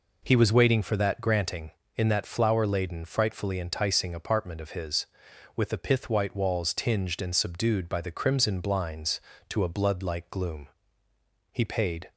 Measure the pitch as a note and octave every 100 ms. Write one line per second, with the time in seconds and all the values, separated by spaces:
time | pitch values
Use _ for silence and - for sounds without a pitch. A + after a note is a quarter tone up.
0 | _ _ - B2+ A2 A#2 A#2+ A2+ - G2+
1 | G2+ - A2+ G#2+ F#2+ E2+ D#2+ _ _ -
2 | A2 G#2 - - A2 A2+ G#2+ G2 F#2 E2+
3 | E2 - A2 - G2+ F#2 F2 - G#2 -
4 | F2+ E2+ - A2 F2+ D#2+ D#2 F2 D#2 D2
5 | - _ - - - - G#2+ G2 - C3+
6 | - G#2+ G2+ G2 F#2+ F2+ E2+ - - G#2+
7 | F#2 - F2+ F2+ F#2 F2 A2+ G#2 F2 F2
8 | E2+ - C3 C#3 A2 F#2 F#2+ G2 E2 D#2+
9 | D#2+ - - - _ A2 F2+ F#2 G2+ F#2+
10 | F#2 F2 - G2 F2+ D2+ C#2+ _ _ _
11 | _ _ _ _ _ - A2+ - G2 E2
12 | -